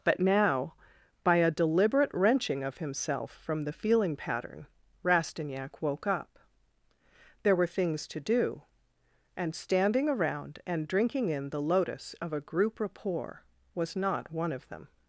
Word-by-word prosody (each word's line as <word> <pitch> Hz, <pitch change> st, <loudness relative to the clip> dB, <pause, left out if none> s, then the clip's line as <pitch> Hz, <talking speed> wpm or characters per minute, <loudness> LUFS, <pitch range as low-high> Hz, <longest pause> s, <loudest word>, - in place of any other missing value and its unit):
But -, -, +3 dB
now, 185 Hz, -7 st, +3 dB, 0.5 s
by 175 Hz, -1 st, +6 dB
a 165 Hz, -1 st, +5 dB
deliberate 190 Hz, -, +4 dB
wrenching 200 Hz, -, +3 dB
of 135 Hz, -1 st, -5 dB
himself 140 Hz, -2 st, -3 dB
from 155 Hz, -1 st, -4 dB
the 150 Hz, 0 st, -4 dB
feeling 215 Hz, -4 st, +2 dB
pattern, -, -, -6 dB, 0.3 s
Rastignac 155 Hz, -6 st, 0 dB
woke 150 Hz, +4 st, -2 dB
up. 195 Hz, -, -2 dB, 1.0 s
There 200 Hz, -2 st, +6 dB
were 180 Hz, -1 st, +3 dB
things 170 Hz, -4 st, -1 dB
to 155 Hz, -, -7 dB
do, 235 Hz, -, 0 dB, 0.7 s
and 170 Hz, -3 st, -3 dB
standing 205 Hz, -, +2 dB
around 160 Hz, -, -2 dB
and 165 Hz, -4 st, -2 dB
drinking 225 Hz, -, +1 dB
in 140 Hz, -2 st, -3 dB
the 145 Hz, 0 st, -4 dB
lotus 175 Hz, +4 st, 0 dB
of 170 Hz, -2 st, -6 dB
a 150 Hz, -, -2 dB
group 200 Hz, +10 st, 0 dB
rapport 195 Hz, -4 st, -5 dB, 0.3 s
was 165 Hz, +2 st, -3 dB
not 190 Hz, -3 st, -2 dB
one 165 Hz, 0 st, -2 dB
of 130 Hz, -, -8 dB
them. -, -, -14 dB
170 Hz, 145 wpm, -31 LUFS, 155-195 Hz, 1.0 s, by